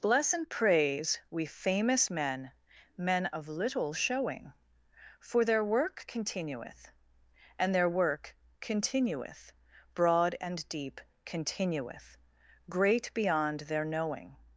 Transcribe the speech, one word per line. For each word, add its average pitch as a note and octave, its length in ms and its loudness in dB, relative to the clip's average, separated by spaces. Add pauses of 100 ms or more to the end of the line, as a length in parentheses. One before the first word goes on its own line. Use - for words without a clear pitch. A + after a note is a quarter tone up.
Bless B3 320 2
and E4+ 160 -2
praise D#3 720 2 (120)
we E3 160 -2
famous G#3+ 640 0
men C3+ 400 -4 (460)
Men F3+ 280 0
of D#3 220 -6
little D#3+ 460 -2
showing! G#3+ 600 -4 (680)
For A#3 240 2
their A3 200 4
work A#3+ 420 0
continueth D#3+ 840 -8 (680)
And F#3 160 0
their F3+ 160 4
work E3+ 460 0 (240)
continueth G#3+ 960 -2 (420)
Broad F3 440 4
and F3 300 -6
deep C#3+ 320 -8 (240)
continueth E3 920 -4 (540)
Great G3 460 2
beyond D#3 460 0
their D#3 240 -2
knowing! D#3 500 -4 (200)